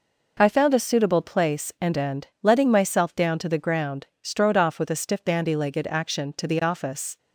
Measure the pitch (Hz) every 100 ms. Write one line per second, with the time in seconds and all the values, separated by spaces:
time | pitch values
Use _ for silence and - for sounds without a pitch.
0 | _ _ _ - 208 - 294 254 - 233
1 | 202 170 - 196 165 147 - _ 175 147
2 | 139 139 - _ 202 240 269 214 190 196
3 | 170 - 170 165 170 160 165 165 147 139
4 | - _ - - 208 208 165 - 156 160
5 | - 202 - 170 160 151 143 147 147 156
6 | 160 - 143 - 165 160 165 175 139 135
7 | - - _